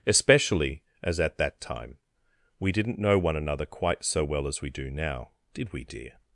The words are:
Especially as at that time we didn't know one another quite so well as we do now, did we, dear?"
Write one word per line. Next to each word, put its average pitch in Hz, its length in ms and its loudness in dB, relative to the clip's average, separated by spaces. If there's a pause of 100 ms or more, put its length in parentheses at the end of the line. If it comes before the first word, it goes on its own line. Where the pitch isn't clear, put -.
Especially 90 760 4 (200)
as 85 160 -2
at 80 180 0
that 71 220 0
time 60 380 -10 (600)
we 98 120 0
didn't 107 280 -2
know 101 180 6
one 85 180 2
another 76 300 -2
quite - 380 -2
so - 200 0
well 73 240 -2
as 69 140 -6
we 71 80 -8
do 67 200 -8
now, 69 420 -6 (220)
did - 200 -8
we, 65 100 -10
dear?" - 380 -16 (140)